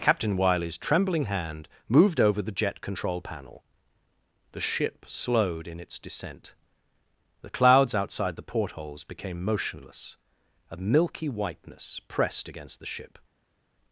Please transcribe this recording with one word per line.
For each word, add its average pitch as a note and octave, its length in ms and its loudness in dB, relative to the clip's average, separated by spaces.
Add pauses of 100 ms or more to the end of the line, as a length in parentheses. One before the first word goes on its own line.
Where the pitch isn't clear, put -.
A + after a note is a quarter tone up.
Captain G#2+ 340 2
Wiley's F2+ 440 2
trembling E3+ 460 2
hand E2 420 -4 (200)
moved D#3 320 6
over G#2 220 4
the G2 100 -4
jet G2+ 300 -2
control F#2 400 -4
panel. C2 420 -12 (880)
The - 80 -10
ship - 480 -2
slowed F#2 600 0
in E2 120 -8
its - 200 -10
descent. - 560 -10 (880)
The - 80 -14
clouds B2+ 420 6
outside G2 420 0
the E2 140 -12
portholes D#2 540 -4
became F2+ 420 -8
motionless, - 720 -4 (540)
a F2+ 60 -10
milky C#3+ 520 2
whiteness - 800 -6
pressed - 420 -2
against D2 300 -12
the - 60 -16
ship. - 340 -10 (720)